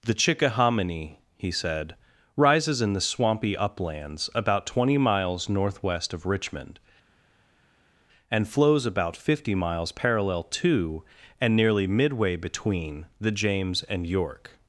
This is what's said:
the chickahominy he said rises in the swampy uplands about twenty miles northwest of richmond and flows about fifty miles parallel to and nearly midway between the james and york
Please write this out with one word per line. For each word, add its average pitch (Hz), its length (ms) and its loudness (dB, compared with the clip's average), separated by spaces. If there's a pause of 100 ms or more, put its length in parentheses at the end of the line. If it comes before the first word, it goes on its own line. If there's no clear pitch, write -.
the 113 120 0
chickahominy 110 1040 0 (180)
he 92 140 -4
said 78 440 -4 (400)
rises 147 460 4
in 104 120 2
the 95 80 0
swampy 110 540 0
uplands 78 800 -4
about 101 320 0
twenty 131 320 0
miles 98 500 2
northwest 98 640 -2
of 85 140 -8
richmond 78 540 -4 (1500)
and 107 160 0
flows 147 380 4
about 92 320 -2
fifty 147 360 -2
miles 85 380 -2
parallel 101 540 -2
to 85 600 -2 (360)
and 113 160 4
nearly 110 320 4
midway 110 480 0
between 82 720 -4 (120)
the 110 120 0
james 98 500 -2
and 90 240 -6
york 87 460 -4 (160)